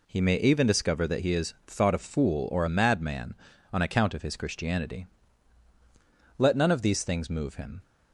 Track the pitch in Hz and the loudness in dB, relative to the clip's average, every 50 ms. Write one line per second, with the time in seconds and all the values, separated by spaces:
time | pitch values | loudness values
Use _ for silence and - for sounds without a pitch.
0 | _ _ - 95 92 92 92 - - 131 151 147 135 110 101 - - 92 82 76 | _ _ -2 2 2 4 4 4 4 4 4 4 4 4 2 2 2 0 0 0
1 | 85 80 85 - 95 90 87 85 82 - - _ _ - - - 107 101 90 85 | 0 0 0 -2 0 0 0 0 0 -4 -8 _ _ -18 -2 2 2 2 2 0
2 | - - - 147 139 101 78 73 64 53 - 90 85 85 82 95 110 120 117 80 | -6 -4 -2 0 2 2 2 0 -4 -2 -2 -2 -2 0 0 2 2 2 2 0
3 | 80 78 71 65 60 - - _ - - - _ _ _ - 90 87 - - 117 | -2 -6 -6 -6 -8 -10 -14 _ -20 -20 -20 _ _ _ -2 -2 -2 0 2 2
4 | 110 95 - 78 - 78 - - - - - - 80 80 90 90 78 60 - 92 | 2 2 -2 -4 -8 -8 -8 -6 -8 -10 -8 -6 -4 -2 -2 -2 -2 -4 -8 -12
5 | 90 - _ _ _ _ _ _ _ _ _ _ _ _ _ _ _ _ _ _ | -14 -16 _ _ _ _ _ _ _ _ _ _ _ _ _ _ _ _ _ _
6 | _ _ _ _ _ _ _ - 123 143 120 135 151 175 175 131 104 107 98 - | _ _ _ _ _ _ _ 2 2 2 4 4 4 2 2 2 2 0 0 0
7 | - - 90 85 78 71 82 80 73 67 - - 67 55 85 95 _ _ _ _ | -2 -2 -4 -4 -2 -4 -4 -4 -4 -6 -8 -10 -12 -12 -14 -16 _ _ _ _
8 | _ _ | _ _